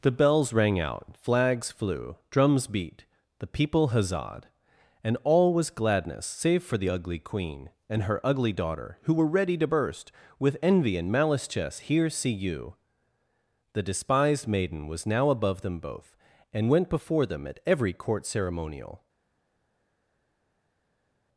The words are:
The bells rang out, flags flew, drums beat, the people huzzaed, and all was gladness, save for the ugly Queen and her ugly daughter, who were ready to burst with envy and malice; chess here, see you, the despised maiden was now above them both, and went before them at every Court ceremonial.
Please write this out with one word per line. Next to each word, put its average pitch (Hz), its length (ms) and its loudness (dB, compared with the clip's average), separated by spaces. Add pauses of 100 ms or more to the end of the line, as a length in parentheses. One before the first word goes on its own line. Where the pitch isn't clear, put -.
The 139 100 4
bells 143 400 4
rang 104 280 4
out, 67 420 -6
flags 123 480 0
flew, 69 480 -6 (120)
drums 139 380 4
beat, 98 360 -6 (360)
the - 60 -8
people 151 420 2
huzzaed, 92 560 -2 (600)
and 113 200 0
all 175 280 4
was 170 180 0
gladness, 95 560 -2
save 175 380 0
for 117 140 -4
the 95 100 0
ugly 87 300 -2
Queen 80 520 -8 (200)
and 107 140 -2
her 104 220 -2
ugly 131 280 0
daughter, 80 480 -6
who 160 120 0
were 160 120 4
ready 180 320 0
to 156 100 0
burst - 460 -2 (260)
with 139 240 2
envy 160 340 4
and 87 140 -2
malice; 143 380 0
chess 78 320 -6
here, 160 280 0
see 131 220 -2
you, 90 440 -6 (1000)
the 104 100 -4
despised 135 640 0
maiden 82 400 0
was 80 180 -8
now 123 260 2
above 101 320 0
them 90 160 -4
both, - 380 -12 (360)
and 110 160 0
went 175 200 4
before 156 380 0
them 71 200 -8
at - 200 -12
every 135 260 2
Court - 320 -4
ceremonial. 82 800 -6 (2250)